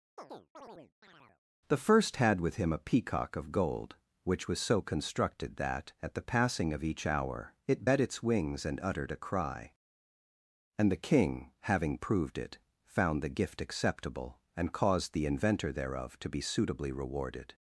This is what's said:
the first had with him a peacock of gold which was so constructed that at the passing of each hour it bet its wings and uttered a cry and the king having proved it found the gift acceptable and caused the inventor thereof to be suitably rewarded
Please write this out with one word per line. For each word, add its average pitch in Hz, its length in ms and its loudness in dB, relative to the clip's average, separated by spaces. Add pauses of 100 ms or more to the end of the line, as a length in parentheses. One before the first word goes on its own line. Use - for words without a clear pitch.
(1700)
the 147 80 2
first - 400 4
had 104 240 4
with 82 140 -2
him 85 160 0
a 78 60 0
peacock - 580 0
of 76 140 -6
gold 69 460 -2 (280)
which 90 240 0
was 90 100 0
so 107 220 2
constructed - 800 -2
that 67 340 -4 (100)
at 82 120 -8
the 95 80 -4
passing 120 500 2
of 71 100 -4
each 78 240 -2
hour 67 480 -2 (120)
it 123 200 0
bet 135 180 4
its - 200 -2
wings 82 460 0
and 71 160 -2
uttered 76 280 -2
a 78 40 -2
cry 69 580 -4 (1040)
and 104 140 6
the 90 60 2
king 69 640 2
having 82 380 0
proved 82 400 0
it - 200 -10 (280)
found 78 360 2
the 76 60 -2
gift 87 320 -2
acceptable 69 800 -4 (160)
and 85 160 -2
caused 95 400 2
the 76 140 0
inventor 85 440 0
thereof 65 500 -6
to - 100 -6
be 71 100 -4
suitably 71 520 -2
rewarded 65 640 -6 (200)